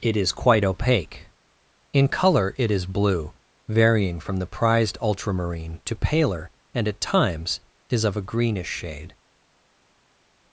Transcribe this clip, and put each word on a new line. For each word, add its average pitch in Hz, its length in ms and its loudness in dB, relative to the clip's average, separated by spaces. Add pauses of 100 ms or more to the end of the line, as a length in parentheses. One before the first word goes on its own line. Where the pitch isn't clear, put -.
It 110 160 0
is 98 140 0
quite 110 340 2
opaque. - 600 -2 (640)
In 139 140 4
color 131 500 2
it 117 140 0
is 92 160 0
blue, 92 460 0 (340)
varying 107 520 4
from 98 180 -4
the 92 100 -2
prized 113 520 0
ultramarine 87 840 -4
to 113 100 -4
paler, 123 540 0 (240)
and 113 140 0
at 104 120 -4
times 90 640 0 (300)
is 113 120 0
of 101 140 0
a 107 40 -4
greenish 107 480 -2
shade. 78 440 -10 (1400)